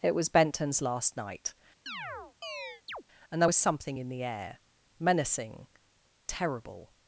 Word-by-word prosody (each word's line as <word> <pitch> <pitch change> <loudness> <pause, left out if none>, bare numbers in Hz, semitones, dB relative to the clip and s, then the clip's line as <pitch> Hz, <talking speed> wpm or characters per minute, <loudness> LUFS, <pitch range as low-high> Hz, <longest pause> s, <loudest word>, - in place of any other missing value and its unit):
It - - +4
was 165 -1 +2
Benton's 150 -3 +5
last 125 -2 +1
night, - - -6 1.8
and 165 +1 -1
there 170 - +9
was 170 +1 +6
something 145 -5 +3
in 130 -1 -7
the 125 0 -6
air, 115 -5 -6 0.4
menacing, 165 -10 +1 0.6
terrible. - - -4
145 Hz, 120 wpm, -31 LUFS, 125-165 Hz, 1.8 s, there